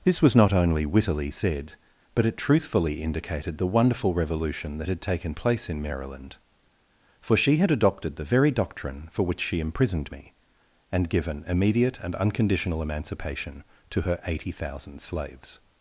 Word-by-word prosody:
This 185 -2 +3
was 150 -6 +7
not 105 -4 +8
only 85 -5 +3
wittily 80 -5 +1
said, 75 -1 -2 0.4
but 115 - +3
it 115 - 0
truthfully 85 - +2
indicated 80 0 -5
the 90 - 0
wonderful 115 -3 +3
revolution 80 -2 -3
that 80 - -7
had 95 -3 -3
taken 85 -5 -3
place 115 +8 -1
in 75 -3 -5
Maryland; 65 -2 -9 0.8
for - - +2
she 145 +2 +5
had 195 +2 +4
adopted 100 - +2
the - - -7
very 130 +4 +5
doctrine 80 - -4
for 100 - 0
which 90 -1 -3
she 85 - -1
imprisoned 80 - -1
me, - - -16 0.6
and 90 -2 +1
given 75 -3 -2
immediate 105 +8 +2
and 90 0 -6
unconditional 95 -5 0
emancipation 75 0 -7 0.2
to - - -1
her 90 0 -2
eighty 80 -3 -4
thousand - - -8
slaves. - - -5
85 Hz, 160 wpm, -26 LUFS, 75-110 Hz, 0.8 s, not